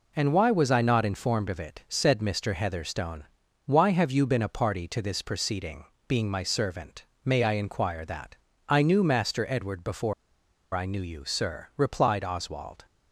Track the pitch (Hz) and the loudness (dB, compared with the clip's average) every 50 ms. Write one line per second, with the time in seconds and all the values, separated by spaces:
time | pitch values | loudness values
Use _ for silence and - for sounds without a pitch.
0 | _ _ _ 160 143 143 147 185 214 247 233 175 147 120 135 120 120 120 120 113 | _ _ _ 0 2 4 4 4 4 4 4 4 4 4 4 4 4 4 4 4
1 | 110 104 98 - - 123 117 110 101 95 92 87 82 76 _ - _ _ - - | 4 0 -2 -2 0 0 0 0 0 -4 -6 -6 -8 -12 _ -18 _ _ -6 2
2 | - 156 131 107 110 104 90 - - 113 95 - 107 98 90 87 78 - - - | 4 4 4 4 0 -2 -2 -2 -2 -4 -2 -2 -2 -2 -2 -4 -6 -4 -4 -4
3 | 90 82 80 78 - _ _ _ _ _ _ _ _ - 131 156 175 208 185 170 | -4 -4 -8 -10 -14 _ _ _ _ _ _ _ _ 2 4 4 6 6 4 2
4 | 175 135 131 139 139 120 127 120 110 98 - - 123 107 98 92 87 85 - 117 | 2 2 2 2 2 2 2 0 0 -2 -2 0 0 0 0 -2 -6 -4 -6 -4
5 | 98 104 92 - - - 107 - - - 110 95 87 80 73 71 - _ _ _ | -4 -4 -4 -6 -6 -6 -6 -4 -4 -4 -4 -4 -6 -8 -12 -12 -18 _ _ _
6 | _ _ 135 117 110 101 98 95 87 - - - 110 95 87 90 - - _ - | _ _ 0 0 0 0 -2 -2 -2 -2 -2 -2 -2 -2 -4 -8 -14 -14 _ -20
7 | - _ _ _ _ 131 131 127 117 110 107 104 101 98 - - 107 92 85 80 | -20 _ _ _ _ 0 2 2 2 2 2 0 -2 -4 -2 -2 -2 -2 -2 -6
8 | 80 78 - 76 - - - _ _ _ _ _ _ - 143 147 147 156 185 208 | -8 -8 -8 -10 -10 -14 -18 _ _ _ _ _ _ 2 4 4 6 6 4 4
9 | 196 156 131 117 101 - - - 107 - 131 123 95 98 98 87 87 110 92 - | 4 4 2 2 0 0 -2 -4 -2 -2 -2 -4 -2 -4 -8 -6 -6 -8 -6 -2
10 | - 110 101 _ _ _ _ _ _ _ _ _ _ _ 95 90 90 95 98 101 | -2 -2 -2 _ _ _ _ _ _ _ _ _ _ _ -4 -4 -2 -2 -4 -4
11 | 92 85 82 76 67 - - - 117 87 78 - - - _ - 143 - - - | -4 -6 -8 -10 -6 -6 -4 -2 -2 -2 -4 -8 -12 -14 _ -2 -2 -2 2 2
12 | 143 123 107 101 95 90 90 85 - - 78 73 76 - - - - _ _ _ | 2 4 4 0 -2 -4 -4 -6 -6 -8 -10 -10 -10 -12 -16 -18 -20 _ _ _
13 | _ _ | _ _